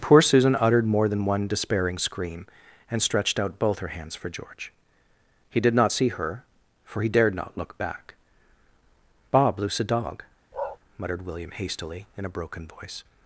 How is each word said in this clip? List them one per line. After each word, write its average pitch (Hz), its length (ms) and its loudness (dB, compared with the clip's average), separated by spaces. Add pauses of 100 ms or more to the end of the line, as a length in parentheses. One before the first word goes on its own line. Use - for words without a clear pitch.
Poor 151 200 8
Susan 131 360 4
uttered 113 280 4
more 107 220 2
than 101 180 0
one 101 220 0
despairing 92 500 -2
scream, 87 480 -6 (440)
and 113 120 -2
stretched - 380 0
out 98 200 -4
both 107 200 2
her 92 80 -8
hands 78 280 -12
for - 140 -10
George. - 440 -14 (760)
He 120 100 0
did 117 140 4
not 117 200 4
see 131 180 0
her, 90 360 -6 (380)
for - 200 -4
he 113 60 0
dared 110 260 4
not - 220 -8
look - 200 -8
back. - 380 -8 (1160)
"Bob, 127 280 4
loose 101 200 -4
a 117 40 -2
dog," 117 400 -4 (760)
muttered 90 240 -6
William 85 300 -10
hastily, 90 560 -10 (100)
in 98 80 -8
a 92 40 -6
broken 82 380 -10
voice. - 360 -16 (220)